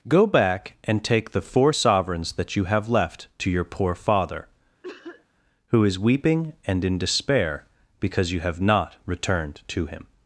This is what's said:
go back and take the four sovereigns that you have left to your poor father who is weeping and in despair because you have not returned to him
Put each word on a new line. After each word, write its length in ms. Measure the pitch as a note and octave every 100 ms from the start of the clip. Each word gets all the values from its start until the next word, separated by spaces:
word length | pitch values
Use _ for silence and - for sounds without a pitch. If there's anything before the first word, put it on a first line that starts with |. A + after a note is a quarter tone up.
| -
go 180 | E3
back 520 | G#3+ D#3 F#2+ F#2 - _
and 200 | - A2
take 260 | - A#2 -
the 140 | G2
four 300 | - B2+ C#3+
sovereigns 600 | D3 A#2+ G2 F2+ E2+ E2
that 220 | - F2
you 100 | G#2
have 240 | F2+ G#2+ G#2+
left 380 | A#2 E2+ - - _
to 120 | G2
your 140 | F2+
poor 300 | E2+ - F#2+
father 520 | F2 - G2+ E2 D#2+ - _ _ _ F4+ - E4 - _ _ _ _ _
who 160 | A#2
is 140 | G#2 F#2
weeping 560 | G#2+ C3+ D#3+ D#3+ D#3 -
and 200 | - F#2+
in 140 | F#2 F2+
despair 680 | F#2 - - C3+ E2+ C#2+ _ _ _ _
because 320 | G2 - F2
you 100 | F2
have 200 | F2 E2
not 360 | G2 G#2 D#2+ - -
returned 560 | F2 - F2+ D#2 - -
to 180 | - D2
him 180 | - - _